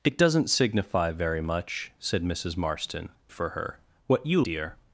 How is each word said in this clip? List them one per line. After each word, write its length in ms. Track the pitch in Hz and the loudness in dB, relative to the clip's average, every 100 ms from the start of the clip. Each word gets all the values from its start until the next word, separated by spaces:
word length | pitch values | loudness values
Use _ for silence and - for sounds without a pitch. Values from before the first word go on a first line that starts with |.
'It 140 | - - | -2 4
doesn't 320 | 170 160 - | 4 4 2
signify 640 | - 123 110 - 95 85 | 2 2 2 2 0 0
very 300 | 82 82 80 | 0 0 0
much,' 500 | 80 85 - - - _ | 0 -2 -4 -10 -10 _
said 240 | - 98 | -2 0
Missus 340 | 87 82 87 82 | 0 -2 -4 -2
Marston 520 | 82 78 - 85 82 _ _ | -2 -4 -6 -8 -10 _ _
(for 240 | - 82 | -6 -6
her), 300 | - - - _ _ - | -4 -8 -10 _ _ 0
'what 200 | 127 151 | 0 2
you 180 | 180 | 2
dear. 360 | 107 78 78 - _ | 2 -2 -6 -12 _